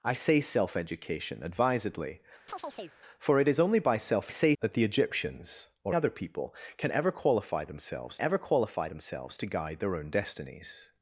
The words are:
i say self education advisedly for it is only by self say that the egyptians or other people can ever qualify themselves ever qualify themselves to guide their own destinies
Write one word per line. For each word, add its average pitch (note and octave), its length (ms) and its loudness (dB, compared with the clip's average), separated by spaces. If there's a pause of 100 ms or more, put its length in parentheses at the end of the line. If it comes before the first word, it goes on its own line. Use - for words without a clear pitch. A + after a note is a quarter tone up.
i A#2+ 100 0
say D3 280 4
self G#2+ 340 2
education E2+ 680 -6
advisedly F#2 760 -2 (960)
for C#3 200 4
it C#3 80 6
is C#3+ 120 4
only G3+ 200 4
by A#2+ 180 2
self - 360 2
say D3+ 300 6
that G#2+ 140 -2
the A#2 100 4
egyptians - 880 0 (160)
or G2+ 100 0
other D3+ 160 2
people - 460 -8 (220)
can - 120 -2
ever E3 220 0
qualify G2+ 540 0
themselves C2+ 520 -6
ever - 220 0
qualify C#3+ 500 0
themselves C2+ 500 -6
to - 80 -4
guide D#2+ 340 -6
their G2 160 -2
own D2+ 140 -8
destinies - 920 -4